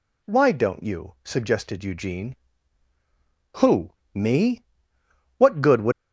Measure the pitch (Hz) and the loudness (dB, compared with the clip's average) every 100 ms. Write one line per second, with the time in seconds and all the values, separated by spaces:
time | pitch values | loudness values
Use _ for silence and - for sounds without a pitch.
0 | _ _ - 233 277 147 107 - 107 87 | _ _ -2 2 2 2 -2 -2 -8 -8
1 | 82 _ - 131 117 107 - 95 95 87 | -10 _ -8 -6 -2 -4 -4 -10 -8 -8
2 | 98 90 113 127 _ _ _ _ _ _ | -8 -8 -10 -14 _ _ _ _ _ _
3 | _ _ _ _ _ - 262 123 82 _ | _ _ _ _ _ 0 2 2 -2 _
4 | _ 98 107 135 233 240 _ _ _ _ | _ -4 0 0 0 -4 _ _ _ _
5 | _ _ _ _ 269 170 147 120 107 - | _ _ _ _ 2 4 2 4 2 -4
6 | _ | _